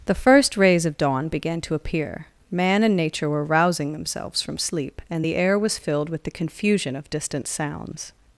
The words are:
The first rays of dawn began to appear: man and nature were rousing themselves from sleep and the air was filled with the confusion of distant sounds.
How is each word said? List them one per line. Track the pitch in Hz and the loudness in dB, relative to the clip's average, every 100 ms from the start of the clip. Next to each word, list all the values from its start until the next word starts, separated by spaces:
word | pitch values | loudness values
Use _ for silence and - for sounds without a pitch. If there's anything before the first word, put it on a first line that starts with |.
The | - | -2
first | 190 254 277 262 214 | 2 6 6 6 4
rays | 190 175 | 6 6
of | 165 147 | 2 0
dawn | 143 131 156 | 0 0 -2
began | 156 160 165 | -4 -4 -4
to | - | -4
appear: | 156 - 165 147 - - _ _ | -4 -2 -4 -4 -8 -14 _ _
man | 180 185 196 | 0 2 4
and | 220 | 4
nature | 185 160 - 151 | 2 0 -2 -2
were | 147 | -2
rousing | 147 156 175 165 143 | 2 4 4 2 -4
themselves | 156 156 - - - | -6 -8 -8 -6 -6
from | - 151 | -6 -6
sleep | - 170 135 - - | -4 -4 -4 -10 -6
and | 165 | -2
the | 160 | -2
air | 165 180 202 | 0 2 2
was | 214 - | 0 -2
filled | - 147 151 | -2 -2 -2
with | 160 | -6
the | - | -8
confusion | - 160 - 208 202 139 | -6 -6 -2 0 2 0
of | 135 - | -8 -6
distant | 151 - 147 - | -6 -4 -6 -6
sounds. | - 147 151 - - - _ _ | -4 -6 -6 -12 -12 -16 _ _